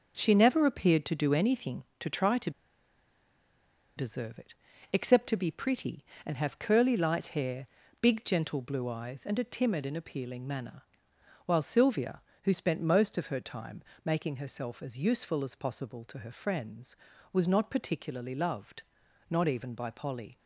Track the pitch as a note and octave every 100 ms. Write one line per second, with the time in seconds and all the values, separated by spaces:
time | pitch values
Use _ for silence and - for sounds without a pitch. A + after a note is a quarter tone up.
0 | _ - - G3+ A#3 D#4+ D4 - F#3 D#3+
1 | - D3+ D3 C#3+ G#3+ C4 - C3 - _
2 | D#3 - G3 A#3+ - - _ _ _ _
3 | _ _ _ _ _ _ _ _ _ -
4 | B2+ - A2+ A2+ - - _ - - -
5 | - A#3+ - G3+ F3 - - C4 B2 -
6 | _ - - B2 D3 - - A3 B3 A3+
7 | D#3+ E3+ - D3+ B2+ B2+ C3+ _ _ _
8 | A#3+ A3 - F3 D#3+ C#3+ B2 C3+ B2 A#2
9 | A#2+ C3+ - G#3 A#3+ - B3 E3+ C3+ D#3
10 | - D3 B2 B2 C3 C#3 A#2+ C#3+ _ _
11 | _ _ _ - - E3 D3 A#3 C4+ A3
12 | A#2+ - _ _ - F#3+ - D#3+ D#3+ F3+
13 | G#3+ - - C3+ - A#2 A2+ - - -
14 | E3 D#3 E3 C3+ C#3+ - B2 - C#3 A#2
15 | F3+ B3 - D#3 C3+ - C3 - B2+ A#2+
16 | A#2 C3 A2 - G#3 F3+ A2 A2+ A#2+ -
17 | - - - F#3 F3 G3 G#3+ C4 - D#3
18 | - B2+ B2 C3 F3 A2+ - - - _
19 | _ _ _ E3 E3+ B2 B2+ A#2 A#2+ -
20 | D3 B2 G#2 -